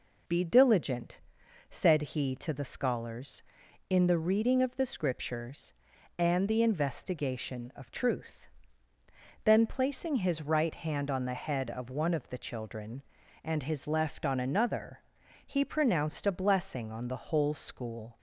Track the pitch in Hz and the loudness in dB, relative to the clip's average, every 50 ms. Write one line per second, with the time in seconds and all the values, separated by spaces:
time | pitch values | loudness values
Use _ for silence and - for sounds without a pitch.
0 | _ _ _ _ _ _ 175 170 180 165 - 247 269 262 220 170 - - 127 120 | _ _ _ _ _ _ 0 0 0 6 8 8 8 8 6 4 2 0 -4 -4
1 | 120 - - - - - - _ - - - - - _ - - - 175 156 156 | -6 -12 -16 -20 -20 -20 -20 _ -20 -20 -20 -20 -20 _ -8 2 6 6 6 6
2 | 151 - - 151 143 131 131 - - - 143 131 139 - - - - 131 123 117 | 2 -2 -2 -2 0 0 -2 -4 -4 -4 -4 -2 -4 -4 -4 -2 0 -2 0 -2
3 | 117 117 113 120 135 - - - - - _ - - - - - _ _ 190 180 | -4 -6 -8 -8 -10 -12 -14 -16 -18 -20 _ -20 -20 -20 -20 -20 _ _ 4 4
4 | 180 175 175 165 160 175 196 208 220 247 254 254 254 247 - - 269 - - - | 6 6 4 2 2 0 0 2 2 2 4 2 2 0 0 -2 -2 -2 -2 -2
5 | - 139 123 - - - 127 120 120 120 139 - - - _ _ _ _ _ - | -2 -2 -2 -2 -6 -6 -6 -6 -6 -10 -10 -12 -16 -16 _ _ _ _ _ -20
6 | - - _ - 175 170 175 180 196 196 220 220 233 233 208 151 147 139 - - | -20 -18 _ 0 0 2 2 2 2 2 2 2 2 2 2 0 -2 -2 -2 -6
7 | - - 180 151 147 131 127 123 - - 131 123 120 120 - - 135 - - - | -4 -6 -4 -2 -2 -2 -2 -4 -6 -8 -6 -8 -8 -10 -12 -14 -14 -12 -6 0
8 | - 247 180 - - - - - - - - - - - - _ _ _ _ _ | 0 0 0 0 -6 -14 -20 -20 -20 -20 -20 -20 -20 -20 -20 _ _ _ _ _
9 | _ - - - - - - - - 214 220 220 226 - - - 254 285 277 - | _ -20 -20 -20 -20 -20 -20 0 4 6 6 6 6 2 2 -2 -2 -2 -2 -4
10 | - 330 302 226 185 185 165 147 147 143 156 156 160 165 - - - 160 151 143 | -4 -2 -2 2 2 0 0 0 -2 0 2 2 2 0 -2 -4 -4 -2 -2 -2
11 | 143 139 135 131 127 123 127 - - - 147 135 131 120 - 123 123 117 127 143 | 0 -2 -2 -2 -2 -2 -4 -4 -4 -2 -2 -2 -2 -4 -6 -8 -8 -6 -4 -2
12 | 156 170 175 151 - - 127 123 - - - 113 110 104 - 110 104 107 117 135 | 0 0 0 -2 -4 -8 -10 -10 -8 -8 -6 -6 -6 -6 -6 -8 -8 -6 -10 -10
13 | - - _ - - - - - - 160 160 151 127 139 160 143 - 151 156 156 | -12 -16 _ -20 -20 -20 -20 -12 -6 -4 -2 -2 -2 -2 -4 -4 -2 -2 0 0
14 | 160 151 - - - 143 135 127 127 131 147 196 240 220 139 110 98 - - - | 0 -2 -2 -4 -2 0 0 0 0 0 0 0 0 0 -2 -6 -6 -10 -16 -18
15 | _ _ _ _ _ - - - - - - 277 277 - - 302 302 247 185 151 | _ _ _ _ _ -20 -20 -20 -20 -4 -2 -2 -2 0 0 0 2 2 4 2
16 | 147 156 - - - 202 180 - 185 202 196 185 - - - 131 113 110 110 113 | 0 0 -4 -2 -2 -2 -2 2 2 2 2 2 0 -4 -6 -6 -6 -6 -6 -6
17 | 123 120 127 120 - - - 151 147 147 151 - - - - - 127 117 117 117 | -4 -4 -6 -6 -4 0 2 2 2 2 0 -4 -6 -10 -6 -6 -8 -6 -6 -8
18 | 107 117 - _ | -10 -12 -14 _